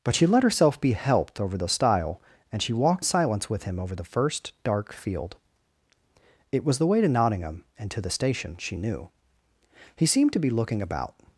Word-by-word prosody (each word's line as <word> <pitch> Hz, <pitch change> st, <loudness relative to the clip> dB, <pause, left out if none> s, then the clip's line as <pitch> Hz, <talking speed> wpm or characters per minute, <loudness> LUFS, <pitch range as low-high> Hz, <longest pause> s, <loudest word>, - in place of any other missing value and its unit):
But 120 Hz, -, +1 dB
she 165 Hz, -, +6 dB
let 240 Hz, +9 st, +5 dB
herself 160 Hz, -, +4 dB
be 135 Hz, -3 st, +3 dB
helped 125 Hz, +4 st, 0 dB
over 100 Hz, -1 st, -3 dB
the 90 Hz, -2 st, -4 dB
stile, -, -, +1 dB, 0.3 s
and 110 Hz, -, -5 dB
she 120 Hz, -, 0 dB
walked 160 Hz, +10 st, +2 dB
silence 160 Hz, -, +1 dB
with 110 Hz, -2 st, -5 dB
him 95 Hz, -2 st, -6 dB
over 90 Hz, +1 st, -6 dB
the 90 Hz, -, -9 dB
first 120 Hz, -, -2 dB
dark 105 Hz, 0 st, -2 dB
field. -, -, -7 dB, 1.2 s
It 135 Hz, 0 st, 0 dB
was 140 Hz, -5 st, +2 dB
the 160 Hz, -, +3 dB
way 205 Hz, +5 st, +4 dB
to 215 Hz, -, +4 dB
Nottingham 105 Hz, -, 0 dB
and 105 Hz, -2 st, -9 dB
to 115 Hz, -, -6 dB
the 90 Hz, -4 st, -7 dB
station, 120 Hz, -7 st, -2 dB
she 95 Hz, -, -6 dB
knew. 110 Hz, +4 st, -6 dB, 0.9 s
He 165 Hz, -, +2 dB
seemed 285 Hz, -, +5 dB
to -, -, 0 dB
be 135 Hz, -5 st, +1 dB
looking 115 Hz, -2 st, -2 dB
about. 95 Hz, -5 st, -6 dB
115 Hz, 200 wpm, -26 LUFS, 100-150 Hz, 1.2 s, she